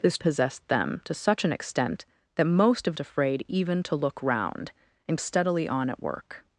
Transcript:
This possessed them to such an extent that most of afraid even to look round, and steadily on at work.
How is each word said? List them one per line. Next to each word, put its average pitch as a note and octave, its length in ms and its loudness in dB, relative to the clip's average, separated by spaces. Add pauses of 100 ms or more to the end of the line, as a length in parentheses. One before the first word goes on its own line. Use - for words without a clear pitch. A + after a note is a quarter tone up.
This - 180 4
possessed C#3 480 0
them F#2+ 360 0
to D#3 100 -6
such - 300 0
an E3+ 80 2
extent - 520 -2 (320)
that D#3+ 100 2
most G3 420 4
of E3 100 -2
afraid C#3 480 0
even F3+ 380 0
to - 120 -2
look C#3+ 260 -2
round, A#2+ 500 -2 (340)
and D#3+ 140 0
steadily F3 480 0
on C3 200 -2
at - 140 -6
work. - 420 -8 (140)